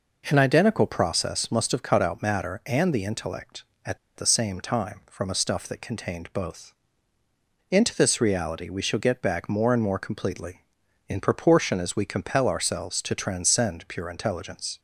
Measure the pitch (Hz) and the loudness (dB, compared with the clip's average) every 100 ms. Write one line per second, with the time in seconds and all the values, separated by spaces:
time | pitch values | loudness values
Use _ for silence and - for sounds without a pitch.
0 | _ _ - 143 135 143 214 214 107 - | _ _ 2 4 6 6 6 4 0 2
1 | 90 - - - - 113 - 135 - 110 | 0 0 -4 -6 -2 -2 0 -4 2 2
2 | 90 87 107 101 85 92 - 120 185 127 | 2 -2 -2 -2 -4 -8 -2 0 2 0
3 | 95 113 98 - - - _ _ - - | -2 -4 -6 -8 -10 -20 _ _ -8 -8
4 | _ - - - 110 92 - 120 101 101 | _ -4 0 2 0 -6 -4 -2 -4 -10
5 | _ - 98 92 - 92 - 104 - 113 | _ -8 -4 -2 -2 -4 -6 -12 -8 -8
6 | - 85 82 104 87 - - _ _ _ | -6 -8 -8 -6 -6 -10 -20 _ _ _
7 | _ _ _ _ _ _ _ 185 233 - | _ _ _ _ _ _ _ 2 2 4
8 | 139 - 110 92 80 80 87 95 - 117 | 2 4 2 2 -2 -6 -6 -4 -2 0
9 | 123 127 98 87 - 104 113 123 107 95 | 0 0 -2 -2 -2 0 2 4 2 0
10 | - 110 101 90 87 - _ _ _ _ | -4 -4 -4 -4 -12 -12 _ _ _ _
11 | _ 98 - - - 165 - 98 87 - | _ 0 2 4 6 6 6 -2 -2 -2
12 | 101 104 - 135 123 85 - 87 90 - | -2 -4 0 2 2 0 -2 -4 -6 -6
13 | - - - 92 85 - 113 82 - - | -4 -4 -4 -2 2 2 0 -4 -10 -10
14 | 87 87 117 87 87 85 - - | -8 -4 -4 -4 -8 -12 -12 -10